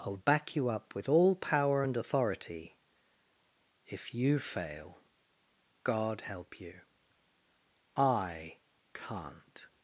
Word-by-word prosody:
I'll 100 - -5
back 145 - +2
you 140 -5 +1
up 110 -3 -4
with 100 - -6
all 175 +6 +7
power 140 -5 +2
and 135 -1 0
authority, 105 -9 -2 1.1
if - - -11
you 135 +5 +3
fail, 75 - -8 0.9
God 110 -3 -1
help 90 -4 -10
you; - - -14 1.2
I 90 -12 +1 0.3
can't." - - -11
120 Hz, 105 wpm, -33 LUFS, 95-140 Hz, 1.2 s, all